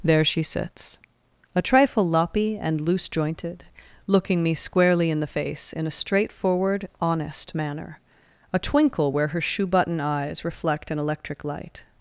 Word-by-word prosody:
There 160 -2 +5
she 160 +2 +3
sits, 155 - -4 0.6
a 180 - +4
trifle 255 -4 +5
loppy 190 +7 +1
and 160 -4 -2
loose 175 +4 0
jointed, 165 +3 -4 0.4
looking 190 -2 +3
me 165 -1 +1
squarely 180 +1 +3
in 155 -1 0
the 150 - -2
face 150 0 -5
in 160 -1 -4
a - - -4
straightforward, 195 0 0
honest 160 -2 -2
manner, 155 -1 -6 0.5
a - - +3
twinkle 280 - +2
where 150 +2 +1
her 170 +2 -3
shoe 195 +4 +1
button 175 -3 +2
eyes 145 +1 -3
reflect 160 -2 -3
an 155 - -2
electric 150 -1 -5
light. 145 0 -9
165 Hz, 155 wpm, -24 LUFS, 155-185 Hz, 0.6 s, There